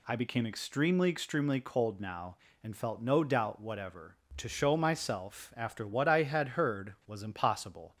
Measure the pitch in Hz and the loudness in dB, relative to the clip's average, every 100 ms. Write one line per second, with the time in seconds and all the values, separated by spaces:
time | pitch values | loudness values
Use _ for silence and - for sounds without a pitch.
0 | - 120 120 123 113 - - 135 160 180 | -4 -4 0 0 -2 -6 -6 0 2 4
1 | 180 170 - 156 143 135 - 127 113 98 | 2 0 -2 0 2 0 0 0 0 -2
2 | 98 87 90 92 - _ 110 104 117 104 | -6 -6 -8 -12 -20 _ -12 -6 -4 -4
3 | 117 147 147 131 107 107 107 104 95 87 | 4 4 6 2 2 -4 -8 -6 -8 -12
4 | 78 - _ - 120 - 143 156 160 156 | -18 -20 _ -10 -8 2 4 4 2 2
5 | - 101 95 - - 120 113 - 107 113 | -2 -4 -6 -14 -16 -6 -6 -6 -2 2
6 | 151 160 147 156 135 123 143 101 98 95 | 6 6 4 2 0 2 0 0 -8 -14
7 | - 104 107 101 123 104 101 85 85 _ | -12 -8 -8 2 2 2 -6 -12 -18 _